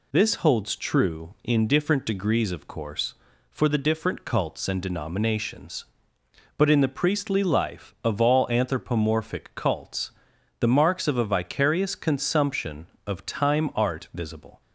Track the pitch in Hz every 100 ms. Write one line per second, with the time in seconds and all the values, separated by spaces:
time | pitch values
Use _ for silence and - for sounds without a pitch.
0 | _ 147 214 - 165 117 101 - - 147
1 | 95 80 82 - - 113 110 147 147 143
2 | - 98 101 117 104 85 - - 73 76
3 | - _ _ _ _ - 151 143 139 156
4 | 180 - - 110 82 - - 95 92 85
5 | 78 92 113 107 - - 87 - - _
6 | _ _ _ _ _ - 147 147 135 -
7 | 180 202 - 196 190 117 78 - - _
8 | 117 104 117 127 - 120 127 131 - 117
9 | 107 110 107 85 - - 143 85 69 -
10 | - _ _ _ _ _ 117 131 156 175
11 | - 127 107 95 90 - 143 165 190 -
12 | - 143 - 156 143 - 82 76 82 _
13 | - 95 - - 143 147 156 - 101 80
14 | - 87 78 78 - - _